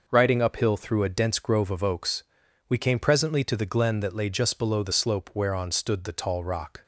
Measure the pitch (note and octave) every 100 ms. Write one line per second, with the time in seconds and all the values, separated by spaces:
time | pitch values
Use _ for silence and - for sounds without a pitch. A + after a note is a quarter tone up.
0 | _ B2 B2 A#2+ A#2 - A#2 G#2 - A2
1 | G2 F#2 A2+ - - A2 F#2+ F2+ G2 F2
2 | - - _ _ _ _ _ B2 B2+ B2
3 | - D3 D#3 D3+ C3+ A2 G2+ A#2 A#2 G#2+
4 | G2+ G#2+ G#2 G2 A#2+ - A2+ G#2+ F#2+ -
5 | A#2+ G2+ - G#2 G2 F#2+ F2+ - - G2+
6 | F#2 - G2 F2+ F2 F2 C#2+ -